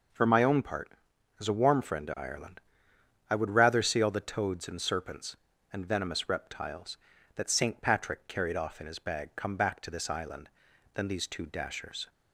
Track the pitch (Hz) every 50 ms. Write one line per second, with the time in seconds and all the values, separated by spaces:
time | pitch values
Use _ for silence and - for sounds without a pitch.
0 | _ _ _ - 117 117 113 113 120 131 147 139 - - 82 71 - - - _
1 | _ _ _ _ _ _ _ _ 107 107 104 107 123 139 147 135 - - 85 76
2 | 73 76 73 71 71 64 69 71 - - 92 - _ _ _ _ _ _ _ _
3 | _ _ _ _ _ _ 110 107 110 98 101 117 117 120 117 117 107 - - 117
4 | 110 107 98 104 - - - - 104 98 92 87 - - 90 85 - - 101 92
5 | - - 76 - - - - _ _ _ _ _ _ _ - 98 92 87 107 101
6 | 98 87 80 - - - 95 87 - - - - 78 76 73 85 90 - - _
7 | _ _ _ _ _ _ _ - - - - - 135 117 107 - - 131 110 -
8 | - - - - _ - - 101 90 82 85 90 80 78 - - 78 78 82 -
9 | _ 90 82 73 73 78 _ - - 101 98 92 104 95 - - - - 82 85
10 | - - - 80 80 - 71 71 69 - _ _ _ _ _ _ _ _ _ -
11 | 101 98 98 87 - - - - 85 78 - 82 71 69 - - - - - -
12 | - - _ _ _ _